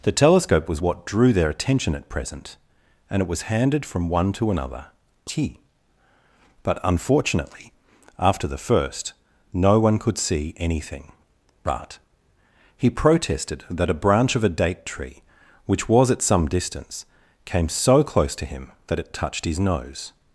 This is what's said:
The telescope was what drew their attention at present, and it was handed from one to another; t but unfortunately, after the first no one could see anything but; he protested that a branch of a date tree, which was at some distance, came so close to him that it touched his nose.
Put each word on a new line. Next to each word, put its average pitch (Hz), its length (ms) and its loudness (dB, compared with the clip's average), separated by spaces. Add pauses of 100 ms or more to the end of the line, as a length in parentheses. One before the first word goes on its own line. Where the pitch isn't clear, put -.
The 104 80 2
telescope 156 560 4
was 80 140 -2
what 87 260 -2
drew 120 280 4
their 85 160 4
attention 123 460 -2
at 69 140 -12
present, - 480 -10 (540)
and 101 100 0
it 95 60 0
was 85 160 -4
handed 135 420 0
from 87 260 -4
one 87 240 2
to 110 180 -2
another; 65 360 -6 (380)
t - 360 -6 (1000)
but 92 200 -2
unfortunately, - 880 0 (480)
after 92 280 0
the 69 100 -6
first - 560 -2 (400)
no 98 260 4
one 107 180 4
could - 200 -2
see 80 400 -4
anything 78 540 -6 (520)
but; - 360 -6 (760)
he 123 140 2
protested 135 800 0
that 87 200 -2
a 87 40 0
branch 104 420 2
of 110 80 2
a 104 60 2
date 85 340 -2
tree, - 400 -14 (420)
which 95 220 -2
was 123 240 4
at 101 100 0
some 87 260 2
distance, - 580 -6 (400)
came 85 240 -2
so 139 340 4
close 76 320 0
to 76 100 -8
him 67 260 -14 (160)
that 85 120 -2
it - 140 -12
touched - 320 -6
his 82 140 -2
nose. 76 520 -4 (220)